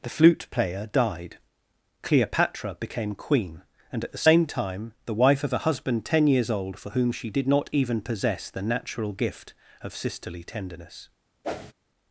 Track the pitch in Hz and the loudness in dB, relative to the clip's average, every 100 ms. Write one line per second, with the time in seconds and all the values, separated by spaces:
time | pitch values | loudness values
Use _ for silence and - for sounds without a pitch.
0 | - - 165 170 - - 95 92 107 139 | -10 8 8 8 -2 -2 0 -2 -2 0
1 | 113 85 87 - _ _ _ _ _ _ | 0 -2 -10 -14 _ _ _ _ _ _
2 | - 143 107 - 180 - 104 87 113 - | 2 2 4 0 0 -2 -8 -6 -8 -4
3 | 107 101 - 139 90 80 _ _ _ 120 | -6 -6 2 2 2 -10 _ _ _ -6
4 | - - - 165 156 - 98 92 113 _ | -6 2 6 6 4 -2 -4 -4 -10 _
5 | - 107 127 143 127 120 160 135 - 117 | -6 4 4 4 0 -2 -2 -2 -2 -2
6 | - 160 151 131 117 104 95 92 - 127 | 0 2 4 4 2 -2 -4 -8 -4 0
7 | 123 117 113 135 127 143 - 147 120 117 | 0 -2 -4 -2 2 2 2 -2 0 -2
8 | - 104 117 95 - 95 101 120 - - | -2 -2 -2 -2 -8 -6 -2 -2 -4 -6
9 | 107 95 113 - - _ _ - 101 - | -6 -2 -4 -4 -20 _ _ -14 -12 -6
10 | 123 - - 85 85 110 95 85 85 - | -6 -6 -10 -10 -10 -8 -8 -10 -14 -18
11 | - _ _ _ - - - _ _ _ | -20 _ _ _ -10 -10 -12 _ _ _
12 | _ | _